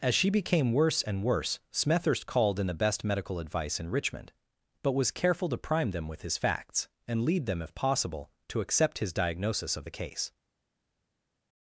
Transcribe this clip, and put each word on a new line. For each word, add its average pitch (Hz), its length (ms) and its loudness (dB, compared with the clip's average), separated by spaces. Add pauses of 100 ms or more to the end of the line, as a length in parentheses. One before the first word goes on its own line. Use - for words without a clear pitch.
As 127 140 2
she 190 160 4
became 170 420 4
worse 156 300 2
and 98 200 -2
worse, 101 360 0 (120)
Smethurst 160 540 2
called 104 340 2
in 98 60 2
the 90 80 0
best 104 300 0
medical 98 340 0
advice 80 420 -4
in 85 120 -4
Richmond, - 420 -4 (480)
but 139 120 2
was 135 180 2
careful 180 380 2
to 170 100 -2
prime 156 320 0
them 85 160 -4
with 80 160 -8
his 85 160 -4
facts - 500 -2 (180)
and 117 160 0
lead 156 220 2
them 90 160 0
if 78 140 -8
possible 85 560 -2 (160)
to 113 140 -2
accept - 380 0
his 95 120 -2
diagnosis 90 640 -2
of 76 100 -8
the 78 80 -8
case. - 400 -8 (1300)